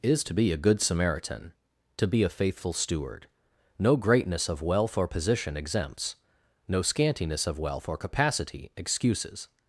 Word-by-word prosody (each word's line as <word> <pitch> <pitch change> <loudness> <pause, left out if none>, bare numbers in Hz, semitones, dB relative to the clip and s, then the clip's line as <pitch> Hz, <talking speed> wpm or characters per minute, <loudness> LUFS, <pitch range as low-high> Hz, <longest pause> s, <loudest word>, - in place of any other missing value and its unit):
is 145 +5 +3
to - - -7
be 110 -3 +3
a 80 - -1
Good 105 +7 +4
Samaritan, 85 -4 0 0.4
to - - +2
be 115 -3 +3
a - - +2
faithful 95 -2 -2
steward. 80 -4 -3 0.5
No 120 +9 +5
greatness 110 - +3
of 80 -2 -5
wealth 100 +7 +1
or 90 - +2
position 105 -8 -1
exempts; 75 +1 -4 0.5
no 95 0 0
scantiness 90 - +1
of 80 -3 -4
wealth 75 -3 -5
or - - -4
capacity - - -1
excuses. - - -1
90 Hz, 155 wpm, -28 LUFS, 80-110 Hz, 0.5 s, No